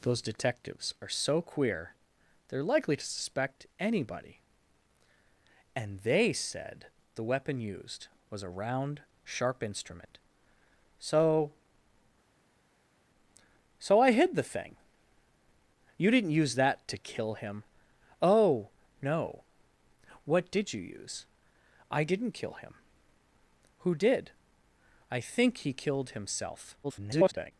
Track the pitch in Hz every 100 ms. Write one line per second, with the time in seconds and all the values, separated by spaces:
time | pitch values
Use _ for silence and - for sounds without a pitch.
0 | 127 120 - 110 127 - - - - -
1 | - - - 156 170 - 127 85 85 _
2 | _ _ _ _ _ 131 160 302 - 143
3 | - - - - 135 _ - - 196 220
4 | 113 85 - - _ _ _ _ _ _
5 | _ _ _ _ _ _ _ 131 104 95
6 | 107 160 226 - - - - - - _
7 | _ - 113 135 - 135 107 92 - -
8 | - _ _ 104 95 90 110 131 139 147
9 | - _ - - 123 131 110 101 - 87
10 | - - _ _ _ _ _ _ _ _
11 | - 156 160 156 151 _ _ _ _ _
12 | _ _ _ _ _ _ _ _ _ _
13 | _ _ _ - _ _ _ _ - 202
14 | 262 226 370 214 127 90 - - _ _
15 | _ _ _ _ _ _ _ _ _ -
16 | 180 254 185 156 147 120 135 - - 101
17 | - - 110 107 107 104 - _ _ _
18 | _ _ 165 220 208 127 101 _ _ _
19 | 135 160 107 - _ _ _ _ _ _
20 | - - - 170 175 196 202 107 85 -
21 | - - - _ _ _ _ _ _ 147
22 | 156 214 240 - 98 - - - _ _
23 | _ _ _ _ _ _ _ _ 180 160
24 | 208 269 - _ _ _ _ _ _ _
25 | _ 123 - - 247 - 147 127 - 139
26 | 131 120 98 - 90 80 - - 143 -
27 | 101 135 190 - -